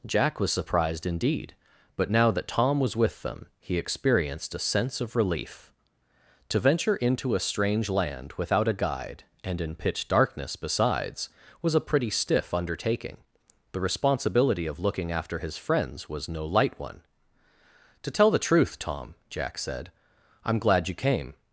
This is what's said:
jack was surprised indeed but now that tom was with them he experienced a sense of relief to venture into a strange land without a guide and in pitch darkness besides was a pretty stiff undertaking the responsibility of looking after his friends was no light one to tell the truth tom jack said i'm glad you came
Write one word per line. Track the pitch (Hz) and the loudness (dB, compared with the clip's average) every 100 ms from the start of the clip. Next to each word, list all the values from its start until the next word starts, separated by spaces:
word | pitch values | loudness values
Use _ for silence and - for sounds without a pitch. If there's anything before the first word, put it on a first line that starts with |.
jack | - 104 143 - | 0 2 2 0
was | 98 | 0
surprised | - - 87 80 82 | 0 2 2 2 -2
indeed | 90 85 123 131 53 - _ _ _ - | -4 0 0 -2 -6 -16 _ _ _ -4
but | 92 | 0
now | 110 117 | 4 4
that | 92 - | 2 -2
tom | - 127 143 | 0 2 2
was | 131 | 0
with | 113 113 - | 2 0 0
them | 60 - - _ | -8 -8 -16 _
he | - 87 | -4 -4
experienced | - - 135 110 73 78 - | -2 -2 2 2 2 -6 -8
a | - | -4
sense | - 104 127 - | 0 0 0 -4
of | 117 120 | -4 0
relief | 98 80 57 - - _ _ _ _ _ _ _ _ | 0 0 -4 -14 -20 _ _ _ _ _ _ _ _
to | 104 | 2
venture | 117 160 - 202 | 4 2 0 0
into | 123 127 127 | 2 0 0
a | 98 | 0
strange | - - 101 107 104 | 0 0 0 2 0
land | 98 85 65 76 - | 0 0 -4 -10 -6
without | 85 98 110 | 0 2 2
a | |
guide | 98 87 67 55 - _ _ | 0 -2 -4 -8 -12 _ _
and | 92 85 | -6 -4
in | 80 | -4
pitch | 78 95 - - | -2 -4 -4 0
darkness | 95 131 - - - | 2 2 0 -8 -8
besides | 78 - 117 71 50 - - _ - - | -4 0 2 0 -4 -8 -12 _ -20 -6
was | 170 | 0
a | 156 | 0
pretty | - 143 117 | 2 0 0
stiff | - - 156 - | -2 0 0 0
undertaking | 90 85 85 113 120 - - _ _ _ _ _ | -4 -2 -2 -2 -2 -4 -14 _ _ _ _ _
the | 95 | -2
responsibility | 90 - 139 135 - 110 135 92 | -2 2 2 2 2 2 2 0
of | 80 76 | -2 -2
looking | 101 98 85 | -2 -2 -2
after | 82 - 85 | -4 -4 -6
his | 82 - | -6 -8
friends | - 160 69 - - | -2 0 0 -8 -8
was | 76 - | -8 -6
no | 80 | -6
light | 78 101 135 - | 0 2 2 -2
one | 78 - _ _ _ _ _ _ _ _ _ _ | -12 -12 _ _ _ _ _ _ _ _ _ _
to | - | -8
tell | - 214 | 4 4
the | 170 | 4
truth | - 170 131 - | 4 4 4 0
tom | - 71 64 - _ | -6 -6 -8 -16 _
jack | - 67 - | -6 -6 -6
said | - 64 - _ _ _ _ _ | -6 -6 -8 _ _ _ _ _
i'm | - 113 | -2 2
glad | 110 92 85 | 4 4 2
you | |
came | 87 139 110 64 - _ | -2 0 0 -2 -14 _